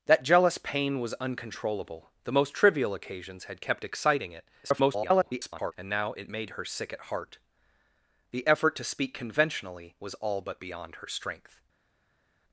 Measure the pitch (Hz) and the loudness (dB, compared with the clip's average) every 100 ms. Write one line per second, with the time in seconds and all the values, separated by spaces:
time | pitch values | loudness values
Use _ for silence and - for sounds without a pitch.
0 | - 156 135 175 180 - - 143 139 139 | 6 4 8 8 8 2 -4 0 0 0
1 | 117 117 131 120 117 - 110 104 98 82 | -2 -2 -4 -4 -8 -4 -2 -2 -4 -10
2 | _ _ - 139 143 - 208 156 113 95 | _ _ 2 2 2 6 6 6 -2 -2
3 | - 92 90 92 - 95 - 123 104 - | -8 -10 -10 -12 -12 -10 -4 -4 -4 0
4 | 151 147 92 82 _ _ - 139 139 104 | 0 0 -4 -12 _ _ -2 4 4 2
5 | 107 190 - 123 - 85 95 87 95 104 | 2 2 2 -4 -6 -6 -6 -6 -2 -2
6 | 107 - 101 107 104 - 92 - - - | -2 -4 -6 -6 -6 -8 -8 -6 -8 -8
7 | - 101 - - _ _ _ _ _ _ | -6 -6 -6 -18 _ _ _ _ _ _
8 | _ _ _ 123 151 156 156 - - - | _ _ _ -2 2 4 4 0 -8 -4
9 | 131 - 120 107 156 - 95 87 85 _ | -6 -4 -2 0 0 0 -8 -12 -14 _
10 | 101 85 107 101 95 - 90 85 85 80 | -10 -6 -2 -2 -4 -8 -8 -8 -10 -12
11 | - - 98 80 - _ _ _ _ _ | -10 -8 -8 -10 -16 _ _ _ _ _
12 | _ _ _ _ _ | _ _ _ _ _